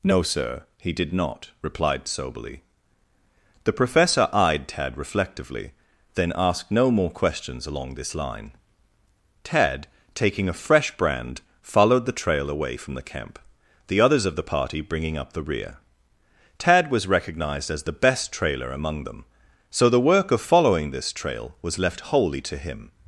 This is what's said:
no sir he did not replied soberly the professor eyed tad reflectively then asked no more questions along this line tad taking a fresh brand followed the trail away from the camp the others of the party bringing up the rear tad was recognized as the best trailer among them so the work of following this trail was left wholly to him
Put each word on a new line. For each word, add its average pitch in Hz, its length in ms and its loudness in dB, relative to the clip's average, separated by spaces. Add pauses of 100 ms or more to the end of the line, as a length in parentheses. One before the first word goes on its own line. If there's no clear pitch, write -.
no 95 200 4
sir 62 400 -4 (140)
he 90 160 -4
did 78 200 -2
not 87 380 -4 (100)
replied 73 460 -2
soberly 60 540 -10 (1000)
the 107 80 2
professor 139 600 2
eyed 80 360 2
tad 67 300 -8
reflectively 67 720 -6 (440)
then 87 180 2
asked 90 380 2
no 123 180 6
more 95 200 4
questions 73 560 -2
along 67 280 -8
this 65 200 -10
line 62 380 -8 (920)
tad 76 420 0 (280)
taking 101 340 0
a 87 60 -2
fresh - 420 2
brand 64 440 -2 (220)
followed 113 440 4
the 120 60 -2
trail 73 380 -2
away 73 260 -4
from - 180 -12
the 69 80 -8
camp - 360 -12 (480)
the 98 140 2
others 123 260 6
of 85 100 0
the - 60 -2
party 71 380 -4
bringing 78 360 -4
up 69 180 -8
the 82 80 -4
rear 64 360 -6 (800)
tad 175 320 4
was 104 180 0
recognized 80 600 -2
as 78 140 -6
the 82 80 -4
best 127 400 0
trailer 65 400 -4
among 76 320 -6
them 58 200 -12 (460)
so - 180 4
the 123 120 6
work 185 320 4
of 113 100 2
following 98 500 4
this 65 220 -8
trail 60 480 -8
was 85 180 -6
left 90 220 -2
wholly 85 400 0
to - 160 -10
him 69 340 -12 (180)